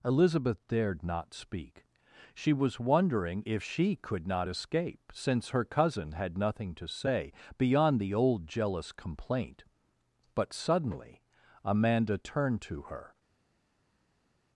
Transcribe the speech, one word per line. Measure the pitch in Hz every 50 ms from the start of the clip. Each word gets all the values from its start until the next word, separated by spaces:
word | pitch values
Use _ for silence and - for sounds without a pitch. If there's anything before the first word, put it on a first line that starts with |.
| -
Elizabeth | 123 131 143 180 180 156 160 123 123 107 - _
dared | - 117 113 110 101 92 78 80
not | 87 85 85 80 _ -
speak. | - - _ - 87 71 64 _ - _ _ _ _ _ _ - - - - _
She | - - 156 147
was | 135 139 127 - -
wondering | 117 127 143 170 196 180 127 104 87 85 90 101 104
if | 107 110 101
she | - - - - 170 208 185
could | - - - 110 92 80
not | 92 95 90 90
escape, | 87 87 - - _ - 165 175 151 - - _ -
since | - - - 143 127 120 - -
her | - 127 110
cousin | - - 147 156 165 - 104 80 76
had | 80 95 98 90 82
nothing | 95 101 107 104 - 113 92 80
to | - 87 80
say, | - - - 135 127 113 76 69 - - - - -
beyond | - 135 123 131 143 156 156 143 113
the | 101 95
old | 101 107 127 131 123 101 82
jealous | 80 - 117 107 101 95 85 78 -
complaint. | - - - 85 76 - - - 127 127 107 67 - - - - _ _ _ _ _ _ _ _ _ _ _ _ _
But | - 101 -
suddenly | - - - - 165 180 156 117 82 - - - - _ _ _ _ _ _ _ - - -
Amanda | 98 104 107 110 113 117 113 113 104 104 92
turned | _ - - 147 143 135 117 101
to | - - 82 71
her. | - - 71 64 - - _ _ _ _ _ _ _ _ _ _ _ _ _ _ _ _ _ _ _ _ _ _ _ _ _ _ _ _ _